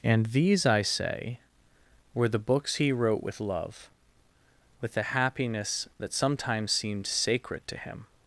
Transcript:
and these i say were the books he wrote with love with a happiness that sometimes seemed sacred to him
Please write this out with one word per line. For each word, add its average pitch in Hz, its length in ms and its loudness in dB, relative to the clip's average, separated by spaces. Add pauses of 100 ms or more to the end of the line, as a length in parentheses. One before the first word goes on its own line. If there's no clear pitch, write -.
and 110 240 4
these 170 380 4
i 107 160 6
say - 560 -4 (760)
were 120 160 2
the 107 100 2
books 127 360 0
he 143 160 2
wrote 117 320 2
with - 160 -6
love 95 360 -4 (1040)
with - 160 -4
a 110 60 0
happiness 127 880 -2 (120)
that - 140 -6
sometimes 127 580 -2
seemed 104 360 -2
sacred - 600 -2
to - 100 -8
him - 300 -12 (180)